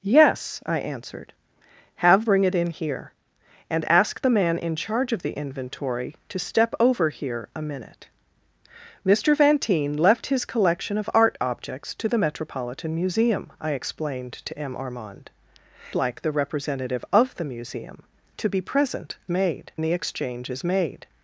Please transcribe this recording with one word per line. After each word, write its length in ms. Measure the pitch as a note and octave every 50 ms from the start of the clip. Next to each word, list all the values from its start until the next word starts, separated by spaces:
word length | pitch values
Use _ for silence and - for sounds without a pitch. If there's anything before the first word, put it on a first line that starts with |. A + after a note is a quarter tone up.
| -
"Yes," 600 | F#3+ A3+ D4 D#4 A3+ - - - - - - -
I 140 | - E3+ C#3+
answered. 520 | - D3+ C#3+ A#2 - - - - - - _ _ _ _ _ _ _ _ - - _ _ _
"Have 280 | - - F3 F3+ G#3 A3+
bring 220 | A#3 G3 G3 G3
it 100 | F#3 F3
in 140 | F3 E3+ E3+
here. 420 | D#3+ - D#3+ D3+ C3+ - - - _ _ _ _ _ _ _ _ - _ _ _
And 140 | E3 E3 - -
ask 300 | E3 F3 G#3 - - -
the 80 | - B3+
man 280 | A#3+ G#3 F#3 E3+ E3
in 200 | - - E3+ D#3+
charge 340 | - - - G#3+ A#3+ C4 B3
of 120 | A#3 F#3 -
the 100 | D3 -
inventory 800 | - D3 C#3 C3 C#3+ B2+ B2+ - - C#3+ C3 A#2+ A#2+ B2+ C3+ - _ _ _
to 100 | - F#3
step 340 | - - - A3 A3+ - - -
over 300 | A#3 B3+ B3 - E3+ D#3
here 400 | - - D#3+ B2+ A#2+ A#2 G#2+ _ _
a 80 | D#3
minute. 460 | D#3 D3+ C#3+ C3 - - - _ - _ _ _ _ _ _ _ _ _ _ _ _ _ - - - - - _ _
Mister 320 | F#3 G3+ - - D#4 D4
Vantine 600 | C#4+ D4 D4 D4+ C#4+ - - F#3 D#3 C#3+ C#3+ D3
left 300 | D3 D#3+ F#3 A#3 - -
his 180 | - C#4 B3+ -
collection 520 | - - A#3+ G3 E3+ F3 - - - G3+
of 120 | G#3+ G#3 - -
art 240 | A3 A3+ A3 - -
objects 520 | B2 B2+ A#2+ - - - B2+ C#3+ - - -
to 120 | - -
the 100 | G#3 A#3
Metropolitan 800 | A3+ F#3+ D3+ - - D#3 - - C3+ B2 A#2+ C3 - - D#3 D#3+
Museum," 560 | E3 F3+ F#3 F3 A3 A#3 A#3+ G3+ B2 - - - _
I 120 | - D#3
explained 600 | D3 B2+ - - - - D#3 D3 C3+ B2+ B2+ B2
to 260 | A#2+ - _ - -
M. 200 | - D3+ C3 B2+
Armand, 520 | A#2 C3+ B2+ B2 B2 A2 G2+ G2 G#2 - - _ _ _ _ _ - _ _ _ - - - -
"like 260 | E3+ C3+ B2+ B2 -
the 100 | - D#3
representative 720 | D3 D3 C#3+ _ - C#3+ - - C#3 C3 C3 A#2+ B2+ B2 - _
of 240 | - G#3+ B3+ B3+ -
the 80 | - E3
museum 580 | C#3+ B2 A#2 B2 - - A#2+ B2 - - - - _ _ _ _ _ _
to 120 | - - G3+
be 120 | F3+ F#3
present 560 | F#3 - - C#4 D4 - - F#2+ - - - _ _ -
made 420 | E3+ F#3 G3 F3+ C3+ A2 - - _ -
the 140 | D#3+ D#3+ E3+
exchange 560 | E3+ - - - - D3+ B2+ B2 A#2+ B2+ -
is 140 | B2+ C3 -
made." 420 | E3+ F#3 G3 F3+ B2+ A2 - - _ _ _